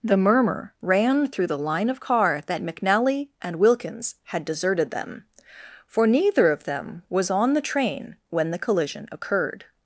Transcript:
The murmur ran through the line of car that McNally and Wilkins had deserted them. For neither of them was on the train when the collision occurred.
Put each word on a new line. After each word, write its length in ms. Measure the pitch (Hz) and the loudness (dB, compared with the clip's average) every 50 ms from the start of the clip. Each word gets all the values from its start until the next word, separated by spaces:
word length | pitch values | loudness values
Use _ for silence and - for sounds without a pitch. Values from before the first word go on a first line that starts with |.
| - | 2
The 140 | 220 202 | 4 4
murmur 560 | 190 190 196 226 262 247 190 - - - - _ _ | 4 6 4 4 4 4 2 0 -4 -8 -14 _ _
ran 460 | - 175 185 196 220 247 269 285 294 | 0 2 2 2 4 2 2 2 0
through 200 | 277 - - 180 | 0 0 -2 -2
the 100 | 165 151 | -2 -2
line 320 | 143 147 151 156 165 208 247 | -4 -2 -2 -2 -2 -2 -2
of 100 | 262 - | -4 -6
car 420 | - - 254 233 208 175 147 147 - | -2 0 2 2 2 2 0 -2 -4
that 160 | - 180 156 175 | -6 -6 -4 -4
McNally 680 | 170 160 - 196 190 196 220 247 269 277 277 285 - _ _ | -8 -8 -4 0 2 2 2 2 0 0 -2 -6 -10 _ _
and 160 | - 175 170 | -10 -8 0
Wilkins 580 | 160 196 226 240 233 - 160 - - - - - _ _ | 4 4 4 4 4 -2 -12 -10 -10 -10 -12 -12 _ _
had 180 | - - 170 170 | -8 -8 -6 -4
deserted 480 | 165 160 160 - 185 196 170 156 123 | -4 -6 -2 0 0 2 0 0 -2
them. 340 | - - - - - - _ _ _ - _ - - - - - - - _ | -4 -8 -8 -8 -14 -18 _ _ _ -20 _ -20 -20 -20 -20 -20 -20 -20 _
For 220 | _ - 220 226 | _ 0 2 4
neither 440 | 220 226 285 381 415 403 285 196 160 | 4 4 4 4 2 4 4 4 4
of 120 | 147 147 - | 2 0 -4
them 400 | - 143 139 - - - 170 _ _ | -8 -8 -8 -8 -12 -14 -16 _ _
was 200 | 180 185 185 185 | -2 -2 0 0
on 240 | 190 196 226 262 285 | 0 0 2 2 0
the 80 | 302 | 0
train 540 | 294 - - 277 262 196 139 - - - - _ _ _ | -2 -2 -2 -2 -2 -2 -4 -6 -12 -16 -18 _ _ _
when 220 | - 165 156 160 | -2 -2 -2 -2
the 60 | 165 | -4
collision 500 | 175 - - 208 180 151 143 - 143 135 - | -4 -2 0 0 0 0 -2 -6 -12 -14 -14
occurred. 540 | - - - - 202 190 156 - - 196 - _ _ _ _ | -14 -14 -6 -2 -2 -2 -2 -4 -6 -12 -20 _ _ _ _